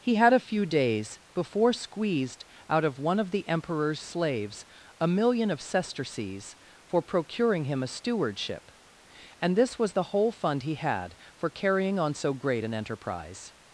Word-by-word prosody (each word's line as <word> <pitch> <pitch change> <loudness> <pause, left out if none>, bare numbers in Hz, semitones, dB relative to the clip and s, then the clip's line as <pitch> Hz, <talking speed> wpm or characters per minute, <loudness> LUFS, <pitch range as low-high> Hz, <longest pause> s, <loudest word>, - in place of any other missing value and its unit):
He 240 -2 +3
had 235 +2 +9
a 255 - +9
few 210 -4 -1
days 120 - +1 0.2
before 210 +7 +3
squeezed 185 - -3 0.2
out 160 +1 +3
of 150 -5 +1
one 170 +8 +1
of 220 -4 0
the 200 -1 -2
emperor's 155 -2 -1
slaves 125 - -3 0.3
a 165 - +3
million 225 +4 +3
of 150 -7 -3
sesterces 120 - -4 0.3
for 175 -2 +2
procuring 185 +1 +1
him 135 -1 -2
a - - -3
stewardship; 155 - -3 0.7
and 175 +2 +2
this 245 +3 +4
was 220 -5 +1
the 185 -3 0
whole 210 +3 +3
fund 150 - -2
he 155 +2 -2
had 90 - -3 0.2
for 170 -1 -3
carrying 190 +1 +1
on 150 -3 +1
so 145 -2 -1
great 130 -4 -1
an 110 0 -4
enterprise. 110 -1 -8
165 Hz, 165 wpm, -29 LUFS, 135-200 Hz, 0.7 s, had